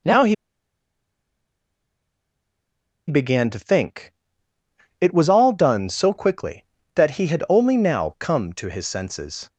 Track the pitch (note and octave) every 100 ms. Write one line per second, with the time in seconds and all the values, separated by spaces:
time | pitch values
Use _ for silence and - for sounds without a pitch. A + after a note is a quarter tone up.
0 | E3 A3+ A#3+ G#3+ _ _ _ _ _ _
1 | _ _ _ _ _ _ _ _ _ _
2 | _ _ _ _ _ _ _ _ _ _
3 | - D3 B2+ B2+ A#2 A2+ - F#3+ G2 -
4 | - _ _ _ _ _ _ _ _ _
5 | F3+ F3 D#3 G3+ B3+ G3 D#3 A2 F#2+ -
6 | F#3+ G3+ G3 F#3 D#2+ - _ _ _ -
7 | D3+ C3+ F3 D#3+ - G3+ B3 B3+ F#3+ B2+
8 | D#2+ - - D3+ F2 F2 F#2+ F#2+ - F#2+
9 | F#2+ - D2 - -